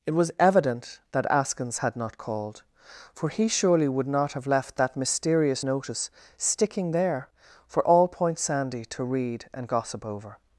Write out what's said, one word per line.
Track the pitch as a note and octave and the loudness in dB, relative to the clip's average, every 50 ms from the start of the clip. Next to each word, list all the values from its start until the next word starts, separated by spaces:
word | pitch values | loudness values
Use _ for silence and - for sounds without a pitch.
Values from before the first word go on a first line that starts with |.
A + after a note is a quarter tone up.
| _ | _
It | - | 0
was | D#3 E3 E3+ E3 - - | 2 2 0 0 2 4
evident | E3+ F#3 F#3+ G3 D3+ C3 A#2+ A#2+ - - - - _ _ | 4 6 6 4 2 2 -4 -4 -10 -16 -20 -20 _ _
that | - C#3 - - | -4 -2 0 2
Askins | - C#3+ C3+ - - - B2+ A#2+ A2+ | 2 2 2 0 -4 -6 -6 -6 -6
had | - - A#2+ - | -4 -4 -4 -2
not | A#2+ A#2 A2 - | -4 -6 -6 -8
called; | - - - A2 G#2+ G#2+ G#2+ G#2+ - _ _ _ _ _ - - - - - | -10 -8 -6 -6 -6 -6 -8 -10 -14 _ _ _ _ _ -20 -20 -20 -20 -20
for | _ - - D3+ | _ -6 -4 -4
he | - - A3 A3+ | 0 0 0 0
surely | - - - F#3 F3 D#3+ D3+ C#3 | 0 2 4 4 6 6 4 2
would | C3 C3 B2+ | 0 -2 -2
not | C3+ C#3 C#3+ C#3+ C#3 - | 0 0 0 0 0 -4
have | C#3 B2 | -6 0
left | C#3 C#3 C3+ C3 - - | 2 2 2 2 -2 -2
that | - C3 B2+ - | 0 0 0 0
mysterious | C#3 C3 - - - - E3 E3 D#3+ D#3 C#3+ C3 - - | -4 -4 -2 -4 -2 0 2 4 4 4 2 0 0 0
notice | C3+ C3+ C#3 - - A#2 - - - _ - - - _ | -2 -2 -2 -4 -6 -8 -8 -8 -10 _ -20 -20 -20 _
sticking | _ - - - - A3 G3+ - G#3 F#3 E3+ | _ -4 -4 0 0 0 0 0 -4 -2 0
there, | D#3+ E3+ F#3 F#3 D3+ B2+ C3+ _ _ _ _ - - - _ | 0 0 0 0 -2 -2 -6 _ _ _ _ -20 -20 -20 _
for | _ - E3 - | _ -2 0 4
all | - F3 F3 F3+ F3+ | 6 6 6 6 4
Point | - - F3 E3+ E3 | 2 -2 0 0 0
Sandy | - - - D3+ C#3 C3+ C3 B2+ A#2+ A2+ | -2 -2 -2 0 0 -2 -2 -6 -8 -10
to | _ - - C3 | _ -6 -6 -4
read | B2 C3 C3 B2 B2 A#2 A2 - - - | -2 0 -2 -2 -2 -4 -8 -10 -12 -10
and | B2+ B2 A#2 | -10 -4 0
gossip | B2+ A#2 - - - A2 - | 0 0 0 -2 -12 -10 -8
over. | A2 G#2 G2+ G#2 G#2 G#2 - _ _ _ | -8 -8 -8 -10 -14 -18 -20 _ _ _